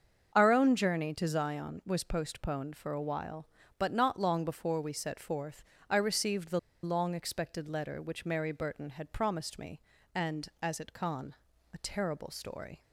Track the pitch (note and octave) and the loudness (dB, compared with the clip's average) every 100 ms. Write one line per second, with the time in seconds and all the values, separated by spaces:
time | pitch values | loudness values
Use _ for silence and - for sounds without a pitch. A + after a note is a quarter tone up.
0 | _ _ _ G#3+ G#3+ A#3+ C4+ A#3+ G3 E3+ | _ _ _ 8 10 10 8 6 4 2
1 | D3+ D#3 E3 D#3 D3 D3 D3+ D#3 - F3 | -2 0 0 2 0 -2 -6 -8 -2 -2
2 | - E3+ D#3 - D#3 C#3 C#3+ D3 D3+ D3 | 0 -2 -2 -6 -4 -2 -4 -8 -6 -4
3 | D3 D3 - D#3 - _ - _ G3 G#3+ | -2 -4 -4 -10 -12 _ -20 _ 0 4
4 | C4 - F#3+ E3 E3 - E3+ D#3+ D3+ D3 | 2 4 2 2 0 -2 -2 -2 -2 -4
5 | D3+ - - D3+ D3 - - - - G#3 | -6 -8 -4 -4 -4 -12 -20 -20 0 2
6 | G#3+ G3+ G#3+ G3+ D#3+ F3 _ _ E3+ F3 | 2 2 2 0 0 -2 _ _ 0 2
7 | F3 F3 - - E3 - D3+ D#3 C#3+ C#3 | 2 -2 -4 -4 -4 -6 -4 -4 -4 -6
8 | D#3 E3 E3+ D#3+ D#3 D3 D#3 - D3 C#3 | -6 -6 -2 0 0 -2 -4 -4 -10 -8
9 | - - A3 E3+ - - - D#3 _ _ | -10 -2 0 0 -6 -10 -12 -12 _ _
10 | _ F#3 E3 D#3 D3 _ E3 D#3+ D#3+ - | _ -2 0 -2 -6 _ -4 -4 -8 -4
11 | F3 C#3 C#3 - _ _ _ - - - | -4 -4 -8 -14 _ _ _ -12 -6 -2
12 | F#3 D3+ - - - - - - _ | -2 -2 -8 -10 -10 -10 -10 -14 _